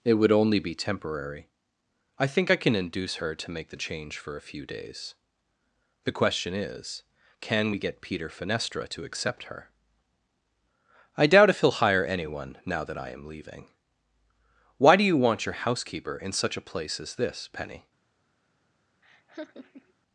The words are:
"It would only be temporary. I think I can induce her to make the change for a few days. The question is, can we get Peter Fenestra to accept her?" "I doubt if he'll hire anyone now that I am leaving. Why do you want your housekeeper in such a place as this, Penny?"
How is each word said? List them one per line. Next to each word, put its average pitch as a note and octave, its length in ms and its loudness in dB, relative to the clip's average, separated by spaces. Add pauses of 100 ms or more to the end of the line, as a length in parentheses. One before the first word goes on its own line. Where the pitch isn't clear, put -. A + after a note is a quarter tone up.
"It A#2 120 6
would G#2+ 160 6
only G#2+ 280 6
be E2+ 140 -4
temporary. D2 760 -6 (680)
I C#3 80 0
think F3 240 0
I F#3 60 6
can C3+ 200 2
induce F#2 400 -4
her D#2+ 200 -4
to - 160 -10
make E2 180 -8
the - 140 -10
change D#2 340 -10
for D2 180 -12
a - 120 -14
few - 180 -12
days. - 500 -12 (880)
The B2+ 80 -2
question G2+ 420 0
is, - 500 -8 (380)
can G#2+ 300 0
we G2+ 100 -2
get F#2 220 -6
Peter D#2+ 280 -6
Fenestra - 600 -4
to - 160 -10
accept - 400 -6
her?" - 260 -16 (1500)
"I D3 100 6
doubt F#3+ 220 10
if - 120 0
he'll C#3 180 4
hire F#2+ 260 4
anyone D2+ 600 -4
now E2 180 -2
that D2 140 -8
I C2 140 -8
am C#2 140 -14
leaving. - 440 -14 (1080)
Why D3+ 180 10
do G#3 80 4
you F#3 100 4
want A#2 300 4
your F#2 100 -4
housekeeper E2 640 -4
in F#2 160 -8
such - 240 -2
a - 100 -10
place D#2+ 320 -6
as - 160 -10
this, - 380 -4
Penny?" - 320 -12 (2250)